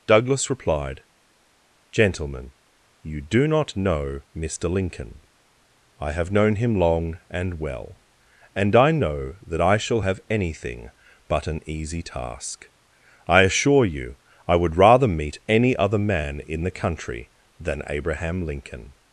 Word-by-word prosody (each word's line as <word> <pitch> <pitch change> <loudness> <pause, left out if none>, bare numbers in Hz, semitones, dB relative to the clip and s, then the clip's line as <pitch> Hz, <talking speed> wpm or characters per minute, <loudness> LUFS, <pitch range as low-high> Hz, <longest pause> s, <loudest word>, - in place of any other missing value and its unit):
Douglas 130 +6 +4
replied: 70 - -3 0.9
"Gentlemen, 75 - 0 0.5
you 75 -2 -9
do 115 - +2
not 155 -1 0
know 75 -8 -2
Mister 80 +2 -5
Lincoln. 90 -1 -5 0.8
I 75 +1 -5
have 85 +3 -4
known 105 +1 +4
him 115 -1 0
long 85 0 +1
and 90 -1 -5
well, 75 -5 -9 0.5
and 100 +3 +1
I 130 +6 +8
know 75 - -2
that 80 0 -4
I 100 +4 +5
shall 115 +1 -1
have 95 -1 -2
anything 80 - -5 0.4
but - - -2
an 75 0 -5
easy 80 +1 -7
task. - - -10 0.6
I 95 - +8
assure 135 +8 +5
you 70 - -5 0.3
I 85 - +5
would 85 -1 0
rather 120 +6 +9
meet 75 -5 -4
any 120 +3 +5
other 100 +2 +1
man 75 -8 -2
in 80 +2 -7
the 90 - -2
country 85 -3 -6 0.3
than - - -5
Abraham 80 +5 -4
Lincoln." 70 -3 -11
85 Hz, 140 wpm, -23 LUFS, 75-105 Hz, 0.9 s, rather